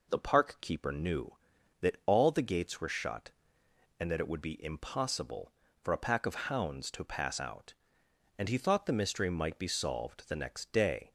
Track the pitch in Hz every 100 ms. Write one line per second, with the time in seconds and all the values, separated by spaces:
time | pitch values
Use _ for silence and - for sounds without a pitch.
0 | _ - - 139 - - - 80 71 71
1 | 85 78 55 - _ _ _ _ 90 -
2 | - 104 151 160 113 87 87 - 80 -
3 | 65 55 - _ _ _ _ _ _ _
4 | 85 80 73 80 78 78 76 78 - 131
5 | 131 - 62 55 - _ _ _ - 82
6 | - 117 107 - - 135 87 69 - -
7 | - - 67 - 65 50 - - _ _
8 | _ _ _ - 101 123 - 202 - 117
9 | 101 - 92 85 78 - 90 - 80 60
10 | 60 - - 78 67 - - 113 101 62
11 | -